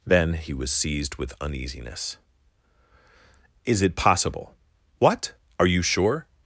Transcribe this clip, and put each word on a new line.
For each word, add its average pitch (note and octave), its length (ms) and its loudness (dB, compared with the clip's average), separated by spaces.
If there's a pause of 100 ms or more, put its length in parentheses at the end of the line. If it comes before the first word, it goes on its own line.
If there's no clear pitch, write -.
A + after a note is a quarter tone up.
Then, E2+ 280 4
he D#2 200 -6
was C2 180 -4
seized D2 460 -4
with C2 220 -8
uneasiness. B1+ 760 -8 (1500)
"Is G#2+ 180 2
it F#2 120 0
possible? - 600 0 (420)
What? - 360 2 (260)
Are F2+ 80 6
you F2+ 160 2
sure? A2 420 0 (200)